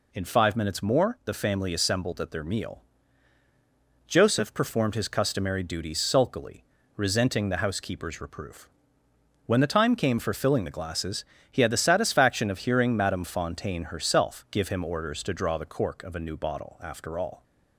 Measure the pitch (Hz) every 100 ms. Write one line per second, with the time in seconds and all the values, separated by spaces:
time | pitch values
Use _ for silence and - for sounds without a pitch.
0 | _ 104 85 120 110 110 101 - 101 135
1 | 202 240 - 101 110 98 95 82 - 95
2 | 90 82 80 82 76 110 71 - _ _
3 | _ _ _ _ _ _ _ _ _ _
4 | _ 160 208 - 107 - 143 113 110 107
5 | 98 - 104 - 95 95 87 85 80 78
6 | - 135 127 - 65 - _ _ _ -
7 | 101 101 127 113 104 90 104 - - 85
8 | 82 - 71 - 73 - - _ _ _
9 | _ _ _ _ - 120 143 208 226 233
10 | 143 117 110 - 131 143 82 78 80 82
11 | 87 - - - _ - 117 117 - -
12 | 117 - 127 - 107 95 - 123 123 113
13 | 98 95 90 90 85 82 104 85 82 82
14 | - 160 101 - - 104 95 95 82 82
15 | 80 73 - 87 90 80 78 - 95 -
16 | - 85 80 78 78 71 - - 78 -
17 | 80 82 78 - _ _ _